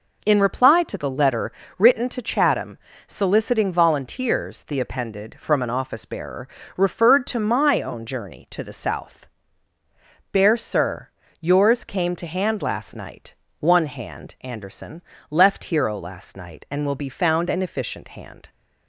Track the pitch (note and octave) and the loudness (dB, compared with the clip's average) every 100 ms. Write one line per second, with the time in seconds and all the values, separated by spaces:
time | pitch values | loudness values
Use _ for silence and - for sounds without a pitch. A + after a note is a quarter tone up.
0 | _ _ - G#3 G3 - C4 E4+ E4+ - | _ _ 2 4 4 6 6 6 2 -2
1 | C#3 C3 C#3 A#2+ G#2+ - - - A3 - | -4 2 2 2 -4 -6 -20 6 6 6
2 | B3 - - - E3+ A#2+ G2+ - _ - | -2 -4 -4 2 2 2 -4 -14 _ -20
3 | - - F#3+ G#3 G#3+ A3 G3+ E3+ E3+ D3 | -10 -2 2 4 4 0 2 4 4 4
4 | B2+ - B3+ C3 F2 - - C#3 A#2 C3 | -2 -4 -2 -2 -2 -10 -4 -4 -2 -4
5 | A#2 G#2 A2 - - C#3+ A#2+ B2 C3 A2+ | -6 -6 -12 -14 0 0 2 -2 -4 -8
6 | - G#2 D2 C2 - - - - F#3+ - | -6 -8 -6 -8 -12 -16 -16 -2 -2 4
7 | A3+ C4+ B3+ A#3+ G#3+ B3 D4 G#3 A#2+ A#2+ | 4 4 2 -2 0 2 2 0 -2 -6
8 | A2+ B2+ G2 C2 - - A2+ G#2 C3+ D2+ | -6 -6 -8 -12 -12 -10 -6 -4 -2 -4
9 | - - - _ _ _ _ _ _ _ | -8 -20 -20 _ _ _ _ _ _ _
10 | _ _ _ F#3+ G3 A#3 - E3+ B2 F2 | _ _ _ 2 4 2 0 0 0 -2
11 | - _ _ _ D#3+ F#3 G#3 A#3+ - G3 | -12 _ _ _ 2 4 4 2 0 -2
12 | F3 F3 D#3+ F3+ G#3 G#3+ C#3 G#2 - A2 | -2 -4 -6 -4 -2 -2 -4 -4 -8 -10
13 | F#2 - - _ _ _ D#3 F3 D3+ B2+ | -12 -14 -20 _ _ _ 2 4 2 -6
14 | F#2 C#2+ - - C3 A#2 G2 - F#2 D#3+ | -10 -10 -14 -14 -10 -8 -8 -10 -10 -14
15 | _ - _ D#3 F#3+ - - D#3+ A#2+ G#2 | _ -20 _ 4 4 2 -2 0 0 -4
16 | E2+ F2+ - G2+ F2 D#2 - D3 D3 C#3 | -8 -10 -12 -10 -12 -14 -8 -4 -4 -4
17 | C#3 - E3+ D#3+ F3 E3+ F#3 - A#2+ - | -6 -2 0 0 0 -4 -4 -4 -6 -8
18 | - - A1+ G#1 - _ _ _ | -14 -16 -16 -18 -20 _ _ _